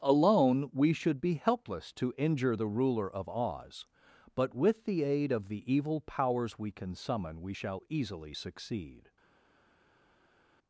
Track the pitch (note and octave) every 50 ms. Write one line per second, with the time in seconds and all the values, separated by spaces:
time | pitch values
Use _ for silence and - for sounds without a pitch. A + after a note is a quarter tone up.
0 | - C#3 C#3+ D3 D#3 G3 A3 F#3 C3+ B2+ B2+ C3+ C#3+ - - C3 C#3+ D#3+ D#3+ -
1 | - F3 D#3 C3 D3 F3+ F3 C#3+ - A3+ A#3+ A3+ _ - F#2+ E2 - - - -
2 | B2+ B2+ - - C#3+ D#3+ D#3+ C3 B2 B2+ A2+ G#2 A2+ G#2+ G#2 A#2 C3 C3+ B2 A2
3 | G2+ F#2 - G2 F#2 F2 F2 A#2 B2 G#2 D2+ C2 B1 C2+ - - - _ _ _
4 | _ - - - _ - _ - B2+ B2+ - A#2+ D3 G#3 A3 - _ - G3 E3
5 | C#3+ C#3 C#3+ D3 D3 C#3 C3 A2+ G2+ F#2+ G#2+ G#2 - A#2+ C3 C#3+ C#3+ D3+ D#3+ D#3
6 | _ - - - C3+ B2+ B2 A#2+ A#2+ A2+ - - G#2+ G#2 - - - F#2 F2+ -
7 | - - B2+ A2 F2+ D#2 D#2 E2 E2+ F#2+ G2 - - G#2 F#2+ F#2 - _ D3+ D#3
8 | B2 G2 G2 D#2+ D#2 D#2 D2 - - F#2 - - - - B2 G#2 E2 C#2 B1+ A#1+
9 | _ - _ _ _ _ _ _ _ _ _ _ _ _ _ _ _ _ _ _
10 | _ _ _ _ _ _ _ _ _ _ _ _ _